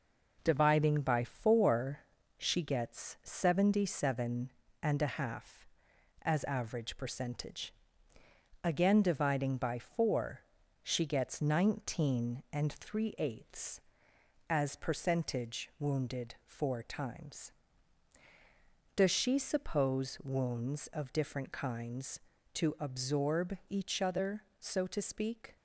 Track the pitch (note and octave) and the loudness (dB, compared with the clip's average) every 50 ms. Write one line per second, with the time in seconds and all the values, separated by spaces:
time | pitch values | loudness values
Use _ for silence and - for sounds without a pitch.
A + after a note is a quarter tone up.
0 | _ _ _ _ _ _ _ - - E3 D3+ C3+ D3+ D3+ D3+ D#3 D3 D3+ D3 D3 | _ _ _ _ _ _ _ 0 2 2 4 6 4 6 6 6 4 4 2 2
1 | C3+ C3+ B2 A#2+ A#2+ - - - - G#3+ A3+ A3+ G#3 D3 A#2 A#2 C3 C3+ D3 - | 2 2 2 2 0 -4 -8 0 2 4 4 6 6 4 4 4 0 -4 -6 -8
2 | - _ _ _ _ _ _ _ - - - F3+ D#3+ - C#3+ A#2+ A#2+ - - - | -14 _ _ _ _ _ _ _ -4 -2 -2 -2 0 0 -2 -2 -2 -4 -8 -14
3 | - - - - _ - - - - F3 F3 F#3 G3+ G3+ G3 G#3 G3+ - - - | -14 -14 -14 -16 _ -16 -8 2 2 4 4 6 4 4 4 4 0 0 -2 0
4 | - C#3 B2+ B2 A#2+ A#2+ A#2+ A#2+ B2 C3 - _ _ _ _ _ - D3 C#3+ C#3 | 0 0 2 0 -2 -2 -2 -2 -4 -6 -10 _ _ _ _ _ 0 0 2 2
5 | D3 C3 - - C#3+ A#2 A#2 A2+ - - - - - - - _ _ _ _ _ | 2 0 0 -4 -4 -4 -6 -8 -12 -16 -20 -20 -20 -20 -20 _ _ _ _ _
6 | _ _ _ - - D#3+ D#3+ D3 - - C#3 B2+ A#2+ A2 - A#2+ A2+ - - - | _ _ _ -6 -2 0 0 0 0 -2 -2 -2 -2 -2 -6 -6 -6 -8 -8 -6
7 | C3+ A#2+ - - B2+ A#2+ A#2+ - - - - - - - - _ _ _ _ _ | -6 -8 -4 -6 -6 -6 -6 -8 -10 -10 -10 -10 -12 -12 -12 _ _ _ _ _
8 | _ _ - - - - - - _ _ - - - F3 D3+ D3 F3 F#3+ G#3 G#3+ | _ _ -20 -20 -20 -20 -20 -20 _ _ -18 -2 -2 -2 2 4 6 6 6 6
9 | G3 F#3 D#3 C3+ D3 C#3 C#3 C3+ C3+ C3+ C3+ B2+ C3+ A#2+ B2 A#2+ - - - - | 6 4 2 2 2 2 2 2 2 0 0 0 -2 -2 -2 -4 -8 -8 -2 0
10 | A3+ A3 E3+ A#2+ A#2 A2+ B2+ - _ _ _ _ _ _ _ _ _ - - - | 2 4 4 2 0 -2 -8 -12 _ _ _ _ _ _ _ _ _ -4 -2 -2
11 | E3 D3 D#3 C3+ B2+ - - - D3 D3 D3+ E3 F#3+ G#3+ G#3 - - - - - | 0 0 0 0 0 -2 -2 0 2 2 4 4 4 4 2 0 -6 -6 -2 0
12 | D#3 C#3+ C3 A#2+ A#2+ A#2+ A#2+ C3+ - _ - D3 D3+ D3 - - - - - G#3+ | 2 2 2 2 0 -2 -4 -6 -8 _ -2 -2 -2 -2 -2 -6 -14 -6 -4 -2
13 | A3 A3 - - D#3+ C3+ A2 A2+ - _ - - - - - - _ _ _ _ | -2 -2 -2 -2 -2 -2 -2 -8 -16 _ -16 -14 -12 -12 -14 -16 _ _ _ _
14 | _ _ _ _ _ _ _ _ _ _ E3 D3+ D3 C#3 - - - - D3+ - | _ _ _ _ _ _ _ _ _ _ 0 0 0 0 -2 -4 -4 -4 -4 0
15 | - F3+ E3+ E3+ D#3+ - - B2+ A#2+ A2+ - - - - _ _ D3 D3 C#3 C3+ | 0 2 2 2 0 -2 -4 -4 -4 -4 -8 -10 -10 -10 _ _ -2 0 2 0
16 | B2+ A#2 B2+ B2+ A#2+ A#2 - - _ _ - - D3+ C3+ B2+ A#2 A#2 - - - | 0 -2 -2 -6 -6 -8 -12 -20 _ _ -6 -2 -2 -2 -2 -2 -6 -8 -8 -6
17 | C#3+ A#2+ - - - C#3+ - - - - _ _ _ _ _ _ _ _ _ _ | -6 -6 -6 -10 -14 -14 -14 -14 -16 -18 _ _ _ _ _ _ _ _ _ _
18 | _ _ - - - - - - - - - _ - - _ _ _ _ _ - | _ _ -20 -20 -20 -20 -20 -20 -20 -20 -20 _ -20 -20 _ _ _ _ _ 4
19 | F#3+ F3+ - - - B3 C4 C#4 - - - C#4+ - - - D3+ C3+ C3+ C3 C3+ | 4 6 4 0 0 2 0 0 0 0 -2 -2 -2 0 2 2 2 4 2 0
20 | C3+ C3 - - - C3+ C3+ C3+ C3 B2 A#2+ A#2 A#2 C3 C#3+ D3 - - - D3+ | -2 -4 -6 -10 -6 -2 0 0 0 0 -2 -2 -2 -4 -4 -6 -8 -6 -6 -6
21 | C#3+ - - D#3 C#3+ - - C#3 C3+ - - - - C3 A#2 A#2 A#2 A#2 A#2+ C3 | -6 -2 -2 -2 -2 -2 -4 -8 -8 -8 -8 -6 -4 -4 -4 -4 -6 -6 -6 -8
22 | C3+ - - - - - _ _ _ _ _ - E3 D#3 - - D3+ C#3 B2+ B2+ | -8 -10 -12 -14 -18 -20 _ _ _ _ _ 0 0 0 0 -2 -6 -6 -4 -6
23 | B2+ C3 D3 C#3+ C#3+ D3 D#3 E3+ F3+ F3+ G3 - - - G3 G3 F#3+ - - - | -2 0 0 2 2 2 2 0 0 -2 -6 -10 -8 -6 -4 -4 -2 -2 -2 0
24 | G3 F#3 F3 F#3+ F#3+ G3 G#3 G#3+ - _ _ _ - - - F#3+ F#3 F#3 - G#3 | 0 0 0 0 0 0 -4 -6 -10 _ _ _ -14 -4 -2 -2 -2 0 -2 -4
25 | G3 - - - G#3+ A3 A#3 _ - - - _ | -4 -4 -4 -4 -4 -4 -4 _ -14 -20 -20 _